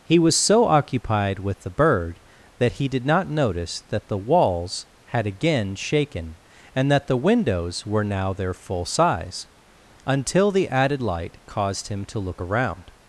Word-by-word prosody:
He 165 +1 +6
was 165 -2 +5
so 225 +4 +6
occupied 110 - +1
with 100 0 -5
the - - -9
bird 85 -2 +2 0.4
that 120 -2 +2
he 140 - -2
did 130 -2 -4
not 165 +6 +2
notice 90 - -2
that 105 -1 -5
the 105 - -3
walls 95 - +1 0.2
had 120 -2 -2
again 105 0 -1
shaken 95 - -2 0.4
and 130 +2 +2
that 140 -1 +3
the 130 - +2
windows 120 - +1
were 105 0 0
now 95 -2 -2
their 95 -2 -4
full 90 -1 -7
size, - - 0 0.6
until 140 - +2
the 190 -2 +1
added 135 0 +1
light 85 -8 -5
caused 100 -2 -3
him 100 -1 -7
to 105 +2 -8
look 90 -2 -7
around. 95 -2 -3
105 Hz, 165 wpm, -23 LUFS, 95-140 Hz, 0.6 s, He